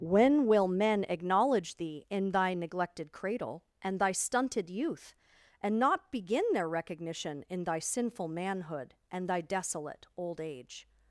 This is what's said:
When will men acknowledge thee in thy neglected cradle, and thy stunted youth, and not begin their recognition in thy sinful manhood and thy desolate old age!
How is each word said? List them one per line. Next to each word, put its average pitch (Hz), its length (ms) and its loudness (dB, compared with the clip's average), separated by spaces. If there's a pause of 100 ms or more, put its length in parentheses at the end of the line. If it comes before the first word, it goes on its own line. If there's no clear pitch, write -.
When 240 460 6
will 208 200 6
men 202 420 2
acknowledge 185 680 2
thee 156 320 -8
in 196 220 -2
thy 185 240 2
neglected 170 560 -4
cradle, 185 540 -6 (180)
and 190 160 -4
thy 190 140 2
stunted 247 540 0
youth, 202 460 -6 (480)
and 208 160 0
not 277 340 2
begin 226 320 -2 (100)
their 185 140 0
recognition 165 840 -6
in 180 160 -4
thy 165 120 0
sinful 226 500 -2
manhood 165 680 -6 (160)
and 180 180 -4
thy 180 120 0
desolate 160 680 -6 (100)
old 170 240 -6
age! 139 460 -12 (240)